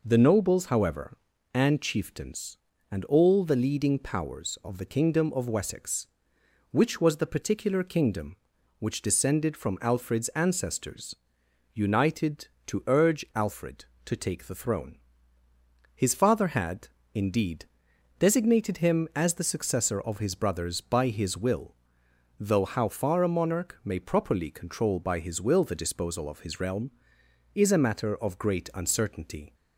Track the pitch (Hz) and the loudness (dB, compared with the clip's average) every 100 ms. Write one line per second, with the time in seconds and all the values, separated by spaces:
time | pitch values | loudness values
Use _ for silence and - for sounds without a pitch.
0 | 110 117 127 208 185 185 180 117 92 73 | 4 6 8 6 4 0 2 0 2 -2
1 | 71 - _ _ _ 123 139 147 - 110 | -12 -16 _ _ _ 0 2 2 0 -4
2 | - - 65 - - - _ _ _ 98 | -4 -10 -12 -12 -14 -18 _ _ _ -8
3 | - 151 175 196 170 131 131 143 143 139 | 2 4 6 4 2 2 2 2 0 0
4 | - 98 71 65 - - 92 92 - 143 | -2 -6 -6 -8 -10 -10 -12 -10 -4 0
5 | 165 160 160 135 123 107 - - - - | 2 2 0 -2 -2 -2 -4 -10 -8 -8
6 | - _ _ _ _ _ _ 135 233 - | -8 _ _ _ _ _ _ 2 2 4
7 | 165 156 165 147 - 214 208 190 180 170 | 2 2 -4 -4 -2 -2 0 -2 -2 2
8 | 135 87 73 - _ _ _ _ - - | 2 0 -10 -16 _ _ _ _ -6 -4
9 | 107 - 135 151 156 151 - 95 117 120 | -2 0 2 2 0 -2 -4 -2 0 -2
10 | - 117 117 156 180 180 85 - - - | 0 -2 -2 0 0 0 -4 -6 -10 -14
11 | - - _ _ _ _ _ 110 101 107 | -16 -18 _ _ _ _ _ -2 2 4
12 | 151 160 156 147 - _ - 98 - 139 | 2 0 -4 -4 -16 _ -8 -6 0 4
13 | 165 156 - 110 107 - 65 67 - _ | 4 2 -6 -4 -4 -4 -14 -16 -20 _
14 | - 117 - 90 - 95 - 98 65 - | -8 -4 -4 -6 -10 -8 -4 -4 -4 -18
15 | _ _ _ _ _ _ _ _ _ _ | _ _ _ _ _ _ _ _ _ _
16 | 127 - 196 220 185 123 85 95 - _ | -2 4 4 4 2 0 -2 -8 -12 _
17 | _ 110 98 107 95 82 - _ _ _ | _ -4 0 0 -2 -4 -14 _ _ _
18 | _ _ 180 254 220 226 214 175 170 165 | _ _ 2 4 4 4 2 0 2 2
19 | 160 147 170 - 160 151 - 123 - 101 | 0 0 -2 0 -4 -4 -2 0 0 -2
20 | 113 101 104 92 104 90 87 90 _ 120 | -4 -4 -4 -2 -2 -2 -4 -6 _ 0
21 | 131 107 98 87 117 78 - _ _ _ | 0 -2 -4 -2 -2 -2 -6 _ _ _
22 | _ _ _ _ 104 104 95 - 110 - | _ _ _ _ 2 2 2 0 -2 -2
23 | 135 175 175 170 165 165 180 - 104 90 | 0 2 2 0 0 -2 -6 -10 -6 -6
24 | - 196 - 101 78 - 85 - 110 92 | 0 -2 2 -2 -2 -10 -14 -2 0 0
25 | 90 87 85 85 95 180 170 85 82 - | -2 -4 -4 -4 2 2 2 -4 -6 -4
26 | 85 85 73 73 85 - 92 95 127 _ | -6 -4 -8 -10 -12 -6 -4 -4 -6 _
27 | _ _ _ _ _ 202 202 185 123 104 | _ _ _ _ _ 2 4 4 4 0
28 | 107 104 107 90 107 92 - 95 87 - | -4 -2 -4 -2 0 0 -4 -6 -2 -2
29 | 110 - 80 78 73 _ _ | -2 -4 -12 -14 -16 _ _